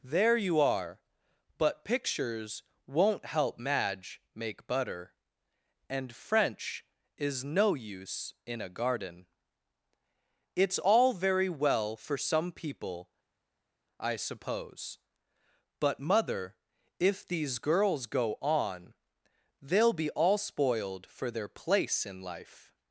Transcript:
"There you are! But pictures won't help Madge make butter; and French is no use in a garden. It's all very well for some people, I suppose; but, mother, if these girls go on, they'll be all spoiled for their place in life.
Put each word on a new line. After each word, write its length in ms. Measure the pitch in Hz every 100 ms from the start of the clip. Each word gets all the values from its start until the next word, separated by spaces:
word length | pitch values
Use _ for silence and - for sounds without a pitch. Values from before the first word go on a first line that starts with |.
"There 320 | 127 160 226
you 240 | 233 196 156
are! 440 | 139 104 87 95 _ _ _ _ _ _
But 260 | 151 -
pictures 760 | - 247 - - 123 113 107 - _ _ -
won't 380 | 139 208 196
help 340 | - 156 131 -
Madge 640 | 127 139 104 98 92 - _
make 320 | 110 113 104
butter; 480 | - 127 113 87 90 _ _ _ _ _ _ _ _
and 280 | 135 131
French 680 | 117 - 220 160 101 - - _ _ _ _
is 260 | 147 131
no 320 | 135 165 214
use 580 | 147 107 95 95 - - _ -
in 140 | 117
a 80 | 95
garden. 580 | 90 123 120 92 85 92 _ _ _ _ _ _ _ _ _ _ _ _
It's 240 | - 190 180
all 340 | 190 226 254
very 360 | 190 190 185 190
well 460 | 151 143 120 107
for 220 | 113 - 139
some 340 | - 160 175
people, 600 | - 156 123 101 87 90 _ _ _ _ _ _ _ _ _
I 200 | 117 113
suppose; 840 | - 117 - 110 82 - - - _ _ _ _ _ _ _ _
but, 220 | 147 -
mother, 560 | 147 208 151 104 92 _ _ _ _ _
if 260 | 180 190
these 340 | - 170 143 117
girls 460 | 147 175 208 147
go 320 | 117 135 117 107
on, 520 | 143 156 104 92 90 - _ _ _ _ _ _
they'll 320 | 139 190 233
be 180 | 165 151
all 260 | - 175 208
spoiled 680 | - - 135 117 98 95 -
for 240 | - 127
their 160 | 113 104
place 580 | - - 196 127 -
in 180 | 104 92
life. 500 | 92 87 92 - - _ _